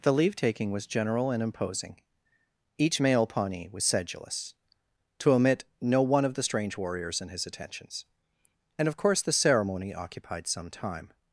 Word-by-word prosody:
The 140 - +4
leave 170 +8 +3
taking 110 - -1
was 100 0 -5
general 115 +3 0
and 115 -3 -1
imposing. 100 -4 -5 0.8
Each 155 0 +3
male 130 -5 +4
Pawnee 95 -5 -4
was - - -5
sedulous - - -1 0.6
to 145 - +5
omit 130 +1 +4 0.2
no 125 +2 +4
one 140 +2 +4
of 135 -2 0
the 135 - -3
strange 105 -5 -1
warriors 90 -3 -4
in 95 - -10
his 90 -1 -5
attentions, - - -11 0.7
and 155 - +1
of 155 - 0
course 200 +1 +3
the 160 - -2
ceremony 100 - +3
occupied - - -10
some 85 0 -3
time. - - -9
115 Hz, 165 wpm, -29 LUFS, 95-135 Hz, 0.8 s, to